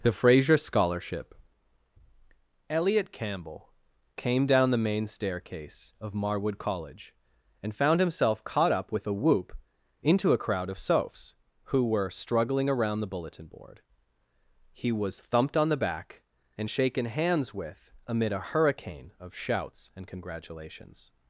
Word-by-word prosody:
The 120 Hz, -, +5 dB
Fraser 130 Hz, +7 st, +7 dB
Scholarship 90 Hz, -, -1 dB, 1.4 s
Elliot 190 Hz, +5 st, +2 dB
Campbell 100 Hz, -7 st, -8 dB, 0.5 s
came 130 Hz, +3 st, +1 dB
down 130 Hz, -1 st, +6 dB
the 115 Hz, -3 st, +2 dB
main 105 Hz, 0 st, -1 dB
staircase 90 Hz, -7 st, -7 dB
of 105 Hz, -1 st, -9 dB
Marwood 105 Hz, 0 st, -2 dB
College -, -, -7 dB, 0.5 s
and 105 Hz, +1 st, -6 dB
found 150 Hz, +7 st, +4 dB
himself 135 Hz, -12 st, +2 dB
caught -, -, +3 dB
up -, -, -2 dB
with 110 Hz, -2 st, -3 dB
a 105 Hz, -, -1 dB
whoop 100 Hz, -, +2 dB, 0.5 s
into 185 Hz, +5 st, +4 dB
a -, -, +2 dB
crowd 95 Hz, -3 st, -2 dB
of 95 Hz, -, -9 dB
Sophs -, -, -1 dB, 0.3 s
who 130 Hz, -2 st, +2 dB
were 105 Hz, -4 st, 0 dB
struggling 120 Hz, +8 st, 0 dB
around 110 Hz, -5 st, 0 dB
the 105 Hz, -3 st, -5 dB
bulletin 80 Hz, -3 st, -9 dB
board. -, -, -20 dB, 0.9 s
He 120 Hz, -, -2 dB
was 105 Hz, -4 st, -3 dB
thumped 125 Hz, +6 st, +1 dB
on 155 Hz, 0 st, +4 dB
the 155 Hz, -, +3 dB
back 135 Hz, -, -5 dB, 0.4 s
and 110 Hz, -, -3 dB
shaken 130 Hz, +1 st, 0 dB
hands 155 Hz, +2 st, 0 dB
with -, -, -11 dB
amid 115 Hz, -3 st, -1 dB
a 95 Hz, -, -6 dB
hurricane 155 Hz, -3 st, 0 dB
of 90 Hz, 0 st, -16 dB
shouts -, -, -4 dB
and 95 Hz, 0 st, -13 dB
congratulations. 85 Hz, -4 st, -13 dB
110 Hz, 140 wpm, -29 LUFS, 100-135 Hz, 1.4 s, Fraser